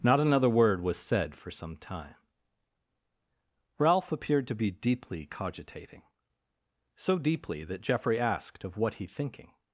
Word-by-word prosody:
Not 125 +3 +7
another 140 -4 +5
word 115 -5 +5
was 90 -1 -1
said - - 0
for - - -14
some 80 -1 -10
time. - - -11 1.6
Ralph 170 +5 +4
appeared 145 -3 0
to 125 - -3
be 110 -2 -1
deeply 110 -5 -3
cogitating, - - -10 0.9
so 185 0 +1
deeply 155 - -2
that - - -8
Geoffrey 115 0 +1
asked 120 -4 -2
of 95 +1 -9
what 115 0 0
he 100 - -8
thinking. 140 +7 -9
120 Hz, 140 wpm, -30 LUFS, 95-145 Hz, 1.6 s, Not